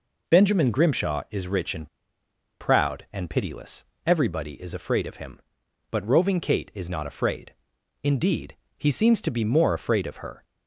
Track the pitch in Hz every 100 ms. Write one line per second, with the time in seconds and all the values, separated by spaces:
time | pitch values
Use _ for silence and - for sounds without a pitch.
0 | _ _ _ 170 196 196 131 110 165 -
1 | 82 76 - 104 90 95 82 - 76 _
2 | _ _ _ _ _ _ - 123 76 71
3 | - 101 92 - 95 62 - - _ _
4 | - 170 117 80 76 71 87 87 - 117
5 | 76 - 69 - _ _ _ _ _ 107
6 | 101 143 180 185 - 104 - 101 87 85
7 | 73 - 117 64 - _ _ _ _ _
8 | 143 135 180 120 67 - _ _ 147 -
9 | 226 233 - 117 107 143 135 82 - 110
10 | 78 - 62 - _ _